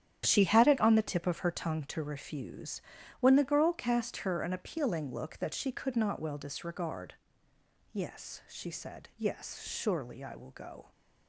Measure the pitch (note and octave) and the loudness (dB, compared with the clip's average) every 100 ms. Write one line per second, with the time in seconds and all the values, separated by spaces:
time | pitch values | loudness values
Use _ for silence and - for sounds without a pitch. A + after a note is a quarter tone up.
0 | _ _ - - G3 A3+ C4 C#4 A3 A3 | _ _ 2 4 6 8 8 6 6 6
1 | - F3 - E3+ F3+ - E3+ D#3+ C#3+ - | 4 0 0 0 -2 -2 -4 -4 -4 -6
2 | D3 C#3+ - D3 G2+ - - - - - | -4 -8 -8 -8 -8 -8 -10 -12 -14 -20
3 | - - B3+ C4+ C4+ D4 D#4+ F4 A#3+ A#3+ | -20 4 8 8 6 4 4 2 0 0
4 | - - G3 F3 C#3+ F#3 - - C#4 E3 | 0 -4 -2 0 -2 -4 -6 -2 0 0
5 | D3 B2+ A#2+ - D#3 - C4+ - C4+ A#3+ | -2 -4 -6 -4 -6 -2 -4 -4 -2 0
6 | G#3+ - D#3 D3 D3 - E3+ E3+ E3+ F#2 | 0 -2 -4 -4 -6 -8 -8 -4 -4 -4
7 | F2+ - _ _ _ _ _ _ _ G#3 | -10 -16 _ _ _ _ _ _ _ -6
8 | F3 - - - - - F3 - - - | -6 -8 -12 -12 -14 -10 -8 -8 -8 -12
9 | - _ A3 - - - - - A3 E3+ | -16 _ -2 -2 -10 -10 -8 -2 0 0
10 | B2 B2 C3 A#2+ B2+ - - - - _ | -2 -8 -10 -10 -12 -12 -12 -12 -16 _
11 | _ _ | _ _